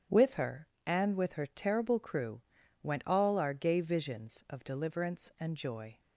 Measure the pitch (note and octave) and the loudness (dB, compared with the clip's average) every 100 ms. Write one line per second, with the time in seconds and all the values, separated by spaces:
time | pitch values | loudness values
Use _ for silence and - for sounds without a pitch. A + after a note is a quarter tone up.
0 | _ G3 C4 - B2 B2+ - _ - F3+ | _ 6 6 4 -4 -4 -16 _ 0 2
1 | G3+ F#3+ F3+ - C#3+ - G3+ A3 A3+ A#3 | 2 2 0 -2 -6 -2 0 0 2 0
2 | - D#3 A#2 A2 _ _ _ _ D3 C#3+ | 0 -4 -4 -8 _ _ _ _ -4 -4
3 | - F#3+ G3+ G3+ C#3+ C#3 E3 E3+ E3 E3+ | 0 2 4 2 0 0 2 2 2 0
4 | D3 A2 A2 - - C3 - C3+ D#3+ E3+ | 0 -6 -8 -14 -12 -12 -6 -4 -4 -2
5 | F3 F3 - _ D#3+ D#3 C3+ A2+ A2 A2+ | -4 -4 -10 _ -6 -4 -4 -6 -10 -16
6 | _ | _